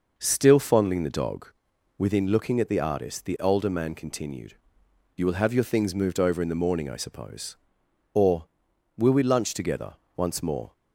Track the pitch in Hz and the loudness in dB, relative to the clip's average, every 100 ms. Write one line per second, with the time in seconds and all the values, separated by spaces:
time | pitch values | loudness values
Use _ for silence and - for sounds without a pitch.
0 | _ _ - - 139 139 - 113 101 90 | _ _ -4 4 8 8 6 2 4 0
1 | 76 76 58 50 - _ _ _ _ - | -2 -4 -6 -6 -16 _ _ _ _ -4
2 | 98 101 95 107 - 123 104 98 78 71 | 0 0 2 0 0 -2 0 0 0 -4
3 | 64 - - 85 95 101 101 90 80 80 | -8 -10 -8 -2 2 2 0 -2 -4 -8
4 | 78 - 73 65 52 _ _ _ _ _ | -12 -10 -10 -10 -14 _ _ _ _ _
5 | _ - 90 90 110 123 117 113 104 92 | _ -4 -2 0 0 0 0 0 0 -2
6 | 95 87 90 87 85 82 87 87 71 60 | -2 2 0 0 -2 -2 -2 -2 -6 -10
7 | 64 - 53 52 - - _ _ _ _ | -12 -12 -16 -14 -16 -16 _ _ _ _
8 | _ 107 98 85 - _ _ _ _ - | _ 2 4 2 -6 _ _ _ _ 0
9 | 117 135 127 127 107 - 85 67 50 - | 2 4 4 2 0 -6 -4 -6 -8 -16
10 | _ - 90 - 85 69 53 _ _ | _ -4 -4 -2 -4 -6 -8 _ _